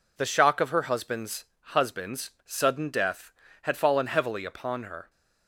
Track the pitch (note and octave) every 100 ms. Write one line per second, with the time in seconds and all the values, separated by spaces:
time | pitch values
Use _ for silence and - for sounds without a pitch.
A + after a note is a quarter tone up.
0 | _ _ C3+ - C#3+ D3 D3 E3 C#3+ A#2+
1 | - A#2 A2 - - _ - D3+ B2+ G2
2 | F#2 C3 - _ _ - C#3 C3 D3+ B2
3 | F#2+ F#2 - _ - - - D3 D3+ C#3
4 | B2+ D#3 B2+ G#2 F#2 - B2+ B2 G#2+ E2+
5 | - _ _ _